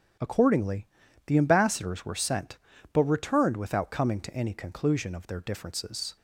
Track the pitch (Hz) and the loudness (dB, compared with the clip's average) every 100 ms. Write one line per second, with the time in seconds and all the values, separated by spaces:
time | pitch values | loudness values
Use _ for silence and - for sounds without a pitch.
0 | _ _ 131 - 254 165 98 101 - _ | _ _ -2 4 4 4 0 -4 -8 _
1 | _ _ - 147 143 170 214 - 98 90 | _ _ 0 2 6 6 4 0 -4 -6
2 | - - - 117 - - _ - - 151 | -8 -6 -2 -2 -4 -18 _ -20 0 2
3 | 143 151 - 285 226 107 101 104 90 - | 2 0 2 2 2 0 -2 -2 -2 -2
4 | 127 107 - 127 113 98 90 - 147 147 | 0 0 -6 -6 -6 -6 -10 -2 0 0
5 | 98 87 - 90 101 101 85 - - - | -2 -8 -8 -8 -6 -8 -8 -10 -10 -10
6 | - - | -10 -10